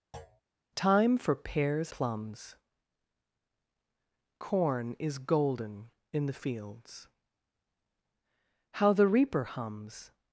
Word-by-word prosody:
Time 210 +6 +5
for 150 - 0
pears 150 +2 -2
plums. 110 -5 -7 1.8
Corn 130 -11 -1
is 150 -3 -4
golden 125 -7 -2 0.2
in 150 -1 -1
the 140 - -3
fields. 115 -5 -10 1.7
How 205 0 +5
the 205 0 +6
reaper 215 - +3
hums! 105 -2 -11
140 Hz, 80 wpm, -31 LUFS, 115-165 Hz, 1.8 s, the